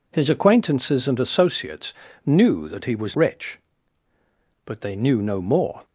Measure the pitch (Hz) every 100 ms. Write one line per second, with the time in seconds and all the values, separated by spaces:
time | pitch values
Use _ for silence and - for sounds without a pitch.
0 | _ - 143 156 196 233 - 135 - 139
1 | 135 123 120 - 180 - - 78 - -
2 | - - - 156 233 95 78 101 - 107
3 | 107 151 156 - - - _ _ _ _
4 | _ _ _ _ _ _ - 107 104 98
5 | 131 120 104 98 92 160 - - -